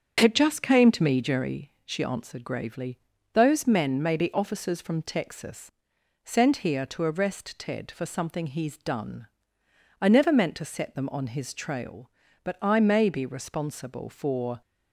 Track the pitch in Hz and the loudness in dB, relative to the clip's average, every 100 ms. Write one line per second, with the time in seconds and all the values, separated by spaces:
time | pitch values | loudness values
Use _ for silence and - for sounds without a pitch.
0 | _ - 226 226 302 - - 262 240 - | _ 4 4 4 2 0 2 8 8 6
1 | 156 131 123 131 135 135 143 _ - - | 2 2 0 -2 -2 -6 -12 _ -12 -6
2 | 139 123 - 131 120 123 117 131 127 123 | -4 -6 -8 -16 -8 -8 -8 -8 -12 -12
3 | _ _ _ 220 254 302 - 202 139 131 | _ _ _ 4 6 4 4 2 2 0
4 | 165 160 170 - 202 208 - 175 - 160 | 0 0 0 -2 -4 -6 -6 -6 -4 -6
5 | - 170 - - - - - _ _ _ | -4 -6 -6 -12 -14 -14 -20 _ _ _
6 | _ _ - - 254 277 180 135 135 - | _ _ -4 2 4 2 0 -2 -4 -4
7 | 165 156 196 - - - - 113 - - | -4 0 -4 -4 -16 -14 -10 -10 -10 -10
8 | 165 - 165 175 165 143 156 - - 123 | -8 -4 -6 -6 -6 -4 -6 -6 -6 -6
9 | 123 120 113 _ _ _ _ _ _ _ | -6 -12 -16 _ _ _ _ _ _ _
10 | 196 240 311 277 170 - 156 - - - | 6 6 6 2 2 -4 -10 -8 -8 -6
11 | 135 139 131 135 127 - - 131 - - | -6 -6 -6 -8 -10 -12 -8 -8 -8 -14
12 | 127 _ _ _ 180 - 202 220 214 214 | -20 _ _ _ -10 -4 0 4 4 4
13 | 214 139 127 131 - 156 147 - 127 127 | 2 0 -6 -8 -8 -6 -6 -8 -12 -10
14 | 113 - 147 127 123 117 _ _ _ | -12 -6 -4 -2 -4 -8 _ _ _